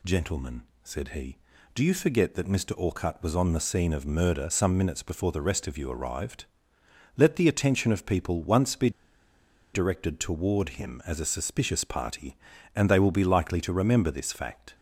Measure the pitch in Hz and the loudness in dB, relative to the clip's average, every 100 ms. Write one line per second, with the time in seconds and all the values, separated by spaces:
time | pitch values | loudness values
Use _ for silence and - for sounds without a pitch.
0 | 90 90 73 80 65 60 - _ - - | 0 0 0 -6 -6 -10 -14 _ -12 -8
1 | 71 76 65 - _ _ _ - 156 185 | -8 -8 -10 -14 _ _ _ 0 0 2
2 | 180 117 90 - 90 98 - - 90 - | 0 2 2 0 0 -2 -2 -2 -2 -2
3 | 82 - 85 85 90 80 - 92 87 76 | -6 -4 -2 0 2 0 0 0 0 0
4 | 71 76 87 76 71 - 95 92 95 76 | -2 2 2 0 -2 0 2 2 0 -2
5 | - 90 90 78 78 98 - 76 67 62 | -10 -4 -2 0 -2 -2 -4 -8 -8 -6
6 | 64 62 107 - - _ _ _ _ - | -6 -6 -8 -10 -20 _ _ _ _ -20
7 | - - 156 165 170 - 139 127 117 104 | -16 2 4 6 2 4 0 2 2 0
8 | - 92 - 85 78 117 135 - 123 - | 0 -2 0 -4 4 4 4 0 0 0
9 | _ _ _ _ _ _ _ 98 90 90 | _ _ _ _ _ _ _ -2 0 0
10 | 87 73 - 80 95 101 82 - - 62 | -4 -4 -6 -2 0 0 -2 -6 -12 -10
11 | - 80 - - - - 127 87 - - | -8 -6 -4 -4 -4 -2 -2 -4 -4 -6
12 | 60 - - - - - - - 101 98 | -6 -8 -14 -16 -20 -20 -8 0 4 6
13 | 98 92 92 92 - 87 87 90 101 120 | 6 4 4 4 2 -2 -2 0 4 4
14 | 80 71 - - 62 - - - | 2 -2 -8 -8 -10 -10 -20 -20